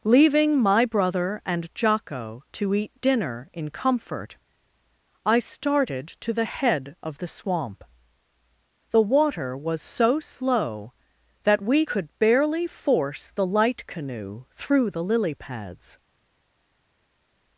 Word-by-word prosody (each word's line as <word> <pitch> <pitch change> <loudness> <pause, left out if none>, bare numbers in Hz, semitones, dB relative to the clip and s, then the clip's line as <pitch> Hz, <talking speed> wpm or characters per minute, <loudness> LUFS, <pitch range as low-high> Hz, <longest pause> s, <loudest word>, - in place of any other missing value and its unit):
Leaving 300 +5 +6
my 205 0 +5
brother 195 -3 0
and 170 -2 -3
Jocko 135 - -1
to 200 -2 -1
eat 210 +1 0
dinner 170 - 0
in 160 -3 -6
comfort, 255 - -3 0.9
I 220 +2 +6
started 265 - -1
to 230 - -2
the 225 0 -1
head 150 - -1
of 155 -2 -8
the 175 - -5
swamp. 165 - -4 1.1
The 225 - +6
water 250 - +2
was 160 +4 -4
so 240 - +2
slow 210 - -2 0.5
that 210 0 +4
we 275 +10 +3
could 195 - -3
barely 295 +10 +3
force 150 - -1
the 195 -2 +1
light 215 +5 +1
canoe 120 - -9
through 270 -7 +1
the 165 -1 -5
lily 210 -4 +1
pads. 105 -10 -11
205 Hz, 120 wpm, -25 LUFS, 150-250 Hz, 1.1 s, Leaving